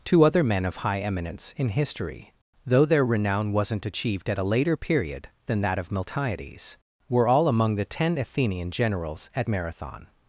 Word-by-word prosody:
Two 170 -3 +7
other 165 +3 +6
men 100 -6 +1
of 90 - -4
high 100 -1 -1
eminence 95 -4 -4
in 135 -4 0
history, 145 +6 -3 0.3
though 130 +4 +6
their 155 -4 +4
renown 105 -3 0
wasn't 105 +1 0
achieved 105 +1 -2
at 105 - -1
a 95 - -1
later 130 - +2
period 85 - -2 0.2
than 105 -3 0
that 95 -1 0
of 90 -2 -8
Miltiades, 100 - -4 0.3
were 120 -2 +3
all 145 +7 +5
among 115 -5 +3
the 105 0 -2
ten 165 +7 -1
Athenian 100 -9 -2
generals 90 -5 -2
at 120 -3 -2
Marathon. 85 -6 -6
105 Hz, 175 wpm, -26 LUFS, 95-130 Hz, 0.3 s, Two